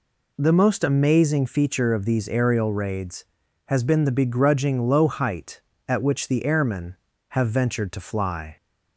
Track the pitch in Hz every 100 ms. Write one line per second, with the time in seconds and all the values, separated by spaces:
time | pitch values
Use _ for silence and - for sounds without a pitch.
0 | _ _ _ - 147 170 208 202 147 139
1 | 143 160 156 147 131 - 143 - 120 110
2 | 98 113 101 117 120 117 110 101 101 95
3 | 92 - _ _ _ _ _ 139 120 156
4 | 143 127 127 123 139 143 139 131 120 143
5 | 160 - 123 87 - - _ _ - 120
6 | 135 131 - 127 135 160 135 95 85 92
7 | _ _ _ 131 120 120 123 - 98 101
8 | - 110 95 82 78 - _ _ _